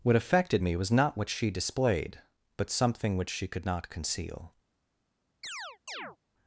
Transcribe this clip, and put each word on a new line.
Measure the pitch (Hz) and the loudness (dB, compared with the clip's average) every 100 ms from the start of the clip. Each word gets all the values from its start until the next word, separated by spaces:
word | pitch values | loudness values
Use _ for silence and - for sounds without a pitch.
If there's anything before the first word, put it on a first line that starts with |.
What | 120 | 6
affected | 117 - 180 180 104 | 4 6 4 6 2
me | 87 85 | 2 0
was | 95 | 4
not | 120 143 - | 4 4 0
what | 104 | -6
she | - 110 | -2 -2
displayed | 92 - - 127 85 - - _ _ _ | -2 -4 0 2 2 -2 -10 _ _ _
but | - - | -6 -4
something | - 123 113 107 | 2 0 2 -2
which | 95 90 | -2 -2
she | - 95 | -6 -6
could | 92 | -4
not | 92 87 - | -4 -4 -6
conceal. | - 78 - 82 - 85 _ _ _ _ _ _ _ _ _ 1077 1077 740 440 - 807 698 - _ _ | -8 -6 -6 -8 -10 -16 _ _ _ _ _ _ _ _ _ -12 -10 -12 -14 -14 -10 -12 -14 _ _